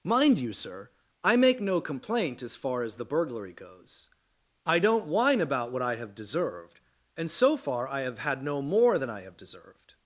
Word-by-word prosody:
Mind 255 +2 +4
you, 120 -3 -4
sir, 100 - -5 0.3
I 235 - +5
make 255 -1 +5
no 190 -3 0
complaint 155 - -4
as 120 - -1
far 125 -2 -4
as 115 -3 -5
the 120 - -9
burglary 120 - -3
goes. 90 +1 -15 0.6
I 165 +1 +4
don't 220 +3 +3
whine 235 - +3
about 120 -1 -1
what 130 0 -3
I 120 -1 -2
have 110 -4 -12
deserved, 90 -5 -5 0.4
and 165 0 -5
so 255 - +6
far 130 - -4
I 135 0 -4
have 125 -3 -6
had 135 -1 -3
no 145 0 -4
more 220 +11 +4
than 135 -3 -5
I 105 -3 -10
have 95 -2 -18
deserved. - - -15
135 Hz, 195 wpm, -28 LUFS, -, 0.6 s, so